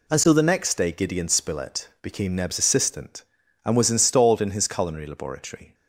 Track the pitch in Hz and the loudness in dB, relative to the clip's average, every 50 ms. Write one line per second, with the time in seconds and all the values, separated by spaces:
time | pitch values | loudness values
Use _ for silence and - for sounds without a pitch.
0 | _ _ 156 151 - 170 151 151 156 165 190 185 - - - - 92 87 82 - | _ _ 0 4 4 6 6 6 4 4 2 0 -2 -4 -2 -2 -2 -2 0 -2
1 | 98 85 92 90 87 85 - - - - 80 73 65 - _ - - - _ _ | -4 -2 -2 -4 -2 -2 -2 -2 -2 -4 -8 -8 -8 -8 _ -10 -12 -12 _ _
2 | - 95 - - 101 92 92 92 90 85 - - - - - 131 - - - - | -12 -12 -6 -4 -4 -4 -2 -4 -4 -4 -2 -2 0 2 2 2 0 -2 -4 -8
3 | 67 - _ - _ _ _ _ _ _ _ _ _ 117 113 120 113 113 117 113 | -16 -14 _ -20 _ _ _ _ _ _ _ _ _ 0 2 2 2 2 2 2
4 | - - - 139 120 117 110 101 107 98 98 104 98 - - - 95 87 80 76 | 2 4 4 6 6 6 4 2 0 -4 -2 -4 -4 -4 -2 -2 -2 -2 -4 -8
5 | 76 73 71 - 69 67 65 71 - - - - - - _ _ _ | -10 -12 -12 -10 -10 -10 -10 -12 -14 -16 -18 -18 -20 -20 _ _ _